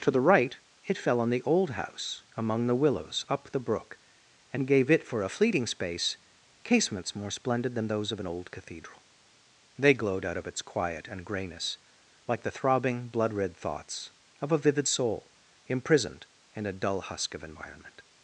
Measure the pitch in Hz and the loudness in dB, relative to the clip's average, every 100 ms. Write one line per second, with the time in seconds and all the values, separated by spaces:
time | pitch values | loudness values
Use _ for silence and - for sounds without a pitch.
0 | - 131 139 190 123 - _ _ - 196 | 4 4 6 6 4 -4 _ _ -4 -2
1 | 156 123 117 123 - 170 180 107 - - | 2 2 2 2 2 2 2 -2 -6 -6
2 | - - - - 113 113 120 123 147 98 | -10 -10 -10 -4 -2 0 2 4 4 2
3 | 80 - - 139 - 139 117 101 - - | -4 -8 -2 -4 -2 -6 0 -2 -2 -20
4 | _ _ _ _ _ 131 135 135 127 160 | _ _ _ _ _ -4 4 4 6 4
5 | - 117 95 - 226 180 113 - 90 87 | 4 -2 -2 2 2 2 -2 -4 -6 -2
6 | - - _ _ _ _ - 123 - 98 | -4 -4 _ _ _ _ 2 2 4 -4
7 | - 104 101 - - 120 127 120 110 107 | -6 -8 -8 -6 -2 0 0 -2 -2 -2
8 | 104 107 92 87 90 - - 82 - - | -2 -4 -4 -6 -8 -14 -14 -14 -16 -20
9 | _ _ _ _ _ _ _ - 139 127 | _ _ _ _ _ _ _ 2 4 4
10 | 107 95 92 87 87 - - 110 87 80 | 2 -2 -2 -4 -6 -10 -6 -2 -2 -4
11 | - 98 90 98 95 80 - - _ _ | -10 -12 -6 -6 -6 -8 -8 -8 _ _
12 | _ _ - 117 107 - 135 131 127 120 | _ _ -4 -2 -2 -2 2 4 2 -2
13 | 120 113 113 104 95 - 87 76 - - | -4 0 2 2 -2 -2 -6 -6 -8 -12
14 | - _ _ _ 143 160 147 139 135 - | -12 _ _ _ 0 4 4 4 0 0
15 | 123 98 - _ _ _ - 127 - 151 | 0 -2 -8 _ _ _ -4 -4 4 4
16 | 107 - - _ _ - 104 95 98 98 | 4 -8 -20 _ _ -6 -6 -2 -2 -2
17 | - - - 85 78 76 73 78 - - | -4 -6 -6 -6 -12 -14 -14 -16 -20 -20
18 | - _ | -20 _